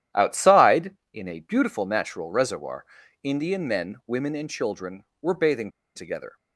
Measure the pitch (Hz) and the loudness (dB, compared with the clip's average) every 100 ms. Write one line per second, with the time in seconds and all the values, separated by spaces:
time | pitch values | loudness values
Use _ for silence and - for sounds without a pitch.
0 | _ - 98 - 185 196 117 139 190 _ | _ 0 0 4 6 8 8 6 0 _
1 | _ 107 90 82 80 233 277 - 95 107 | _ -12 -10 -12 -4 -2 0 -2 -2 -2
2 | 82 - 82 104 127 85 69 65 _ - | -4 -8 -4 -2 -2 -4 -8 -12 _ -20
3 | _ _ 139 143 160 190 147 98 87 107 | _ _ -6 -4 -4 -4 -2 -2 -2 -10
4 | - 123 143 151 151 - 104 98 92 95 | -6 -4 -2 -6 -8 -4 -4 -4 -10 -12
5 | _ _ 160 170 156 127 101 _ _ - | _ _ -4 2 2 2 -6 _ _ -18
6 | 85 82 - _ _ | -8 -8 -8 _ _